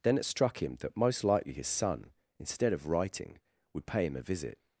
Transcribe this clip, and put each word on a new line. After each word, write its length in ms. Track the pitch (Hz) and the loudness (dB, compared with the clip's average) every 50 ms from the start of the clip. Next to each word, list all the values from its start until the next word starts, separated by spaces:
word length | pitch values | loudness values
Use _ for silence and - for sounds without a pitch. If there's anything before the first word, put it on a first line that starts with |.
| - | 4
Then 140 | 117 131 | 4 2
it 80 | 139 - | 2 0
struck 360 | - - - 135 120 - - | -2 2 2 2 2 2 -2
him 160 | 82 67 62 | -4 -4 -4
that 200 | 62 - - - | -6 -8 -6 0
most 260 | 104 117 123 127 - - | 2 2 2 2 2 4
likely 300 | 101 101 101 - - 65 | 4 4 4 4 -2 -8
his 140 | - 65 | -6 -4
son, 440 | - - - 113 98 78 55 - - _ _ _ _ _ _ | -4 -2 0 0 0 -2 -2 -8 -16 _ _ _ _ _ _
instead 340 | - - - - 123 117 95 | -8 -8 -2 0 2 2 2
of 140 | 73 71 | 0 0
writing, 520 | 78 82 85 92 98 - - - - 85 - _ _ _ _ _ _ _ | 0 2 2 2 0 -4 -8 -10 -10 -14 -20 _ _ _ _ _ _ _
would 120 | 78 - | -10 -8
pay 200 | - - 110 87 | -2 0 0 0
him 100 | 78 67 | 0 -2
a 60 | 65 | -6
visit. 400 | - - 95 85 73 58 - _ _ _ _ _ | -4 -4 -4 -4 -4 -8 -10 _ _ _ _ _